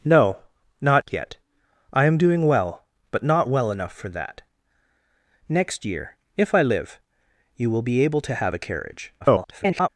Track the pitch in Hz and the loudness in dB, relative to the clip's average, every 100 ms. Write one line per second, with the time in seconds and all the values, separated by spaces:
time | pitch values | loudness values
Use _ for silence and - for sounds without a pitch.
0 | 147 160 101 - _ _ _ _ 143 139 | 6 6 4 0 _ _ _ _ 2 2
1 | - 85 - - _ _ _ _ _ 135 | 0 -10 -10 -16 _ _ _ _ _ 2
2 | 147 160 175 170 156 127 90 - _ _ | 2 4 2 2 2 2 0 -8 _ _
3 | _ 110 135 165 123 135 113 101 90 - | _ -4 0 0 0 0 -2 -4 -8 -10
4 | 101 87 - - _ _ _ _ _ _ | -12 -10 -12 -14 _ _ _ _ _ _
5 | _ _ _ _ - 165 185 - 104 82 | _ _ _ _ -4 -2 -2 -6 -6 -8
6 | - _ _ - 202 202 135 95 71 - | -10 _ _ -2 2 2 2 0 -4 -18
7 | _ _ _ _ _ - 120 113 120 120 | _ _ _ _ _ -6 -2 -2 -2 0
8 | 151 151 - 120 98 87 - 85 - - | 0 -2 -4 -4 -4 -4 -6 -8 -8 -16
9 | - _ - 101 - - 196 175 180 | -20 _ 2 2 0 -4 -4 -2 -2